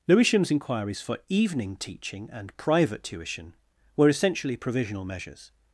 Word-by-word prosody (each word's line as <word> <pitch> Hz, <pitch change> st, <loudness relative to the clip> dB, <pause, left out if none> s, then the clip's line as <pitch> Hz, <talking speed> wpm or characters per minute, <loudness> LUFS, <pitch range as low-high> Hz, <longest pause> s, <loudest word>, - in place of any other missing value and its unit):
Lewisham's 210 Hz, 0 st, +6 dB
inquiries 120 Hz, -10 st, -2 dB
for -, -, -6 dB
evening 170 Hz, -, 0 dB
teaching 100 Hz, +2 st, -9 dB
and 100 Hz, -6 st, -13 dB
private 160 Hz, 0 st, +2 dB
tuition 85 Hz, 0 st, -8 dB, 0.5 s
were 145 Hz, 0 st, +8 dB
essentially 145 Hz, -4 st, +1 dB
provisional 115 Hz, -6 st, -4 dB
measures. 95 Hz, -1 st, -11 dB
125 Hz, 125 wpm, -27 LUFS, 100-165 Hz, 0.5 s, were